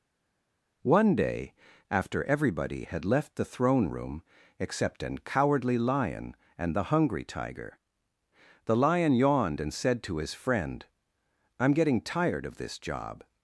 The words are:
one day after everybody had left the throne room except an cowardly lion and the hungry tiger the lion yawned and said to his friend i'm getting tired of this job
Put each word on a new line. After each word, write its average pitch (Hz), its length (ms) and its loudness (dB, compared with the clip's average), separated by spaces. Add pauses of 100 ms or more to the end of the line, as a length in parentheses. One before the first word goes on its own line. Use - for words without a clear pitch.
(840)
one 190 300 6
day 65 400 -2 (380)
after 92 320 0
everybody 73 640 0
had 82 200 -6
left 131 300 0
the 101 100 -2
throne 123 440 2
room 64 340 -8 (360)
except - 440 -4
an 65 160 -6
cowardly 131 600 0
lion 107 560 -2 (240)
and 85 160 -2
the 98 100 0
hungry 123 400 0
tiger 60 540 -10 (880)
the 113 120 2
lion 160 380 4
yawned 120 460 2
and 76 140 -4
said 123 300 0
to 82 140 -4
his 76 140 -4
friend 76 540 -4 (720)
i'm 135 160 4
getting 147 260 4
tired 107 460 -2
of 71 100 -10
this 60 220 -10
job 57 460 -8 (200)